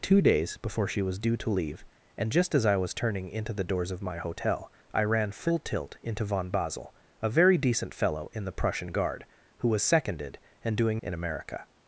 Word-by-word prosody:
Two 195 +1 +7
days - - +4
before - - -2
she 100 - -1
was 95 0 -2
due 115 +2 +1
to 115 - -2
leave, 85 -7 -2 0.3
and 110 -1 -1
just 180 +3 +3
as 130 -6 +4
I 100 -2 +6
was 95 -2 -1
turning 100 -6 -2
into 110 +3 -4
the 100 -2 -2
doors 90 0 -2
of 90 +1 -6
my 90 -3 -5
hotel, 85 0 -3 0.2
I 110 - +3
ran 105 -1 +2
full 170 - 0
tilt - - -5
into 110 -1 -3
von 95 -3 -2
Basel, - - -3 0.3
a 110 - +1
very 180 - +7
decent 125 -6 +1
fellow 75 0 -1
in 110 -3 -5
the 95 - -4
Prussian - - -2
Guard, - - -2 0.3
who 120 - +1
was 105 -2 +3
seconded 95 - +2 0.3
and 110 -2 -1
doing 110 -1 +2
in 90 - -5
America. 85 -2 -6
105 Hz, 210 wpm, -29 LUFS, 90-115 Hz, 0.3 s, Two